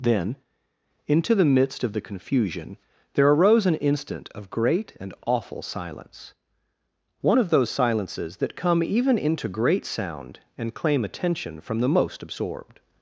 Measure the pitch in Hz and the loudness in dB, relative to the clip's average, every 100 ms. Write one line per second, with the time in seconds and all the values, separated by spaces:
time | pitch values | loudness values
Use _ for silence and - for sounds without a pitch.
0 | 120 107 90 139 _ _ _ _ _ _ | 2 2 0 -6 _ _ _ _ _ _
1 | - 151 165 214 156 131 131 - 117 104 | 0 0 4 4 6 4 2 0 -4 -4
2 | - 98 - 131 101 80 80 101 _ _ | -6 -12 -2 0 0 -4 -10 -14 _ _
3 | _ - 143 147 190 226 190 160 147 143 | _ 2 4 6 6 6 4 2 0 0
4 | - 82 - - 98 - 117 175 220 - | -4 -10 -8 -14 -8 0 0 0 -4 -10
5 | 98 - - 123 - - - 98 85 78 | -10 -8 -2 -2 -2 -10 -8 -8 -8 -10
6 | - - - _ _ _ _ _ _ _ | -16 -20 -20 _ _ _ _ _ _ _
7 | _ _ 143 254 185 151 120 - 120 113 | _ _ 2 2 4 2 2 2 2 2
8 | 95 - 85 95 135 - 180 170 170 214 | -2 -4 -6 -4 -6 -2 0 2 2 0
9 | 262 240 147 165 104 95 120 190 - - | 2 2 0 -2 -4 0 0 0 -2 -6
10 | 92 76 64 - _ - 117 - 156 143 | -6 -6 -12 -16 _ -8 -8 -2 0 0
11 | 101 - 175 170 - 78 - 113 123 170 | -2 -2 -2 -2 -6 -10 -6 -2 2 2
12 | 85 - - - 98 76 - - _ _ | 0 -4 -12 -6 -6 -6 -12 -20 _ _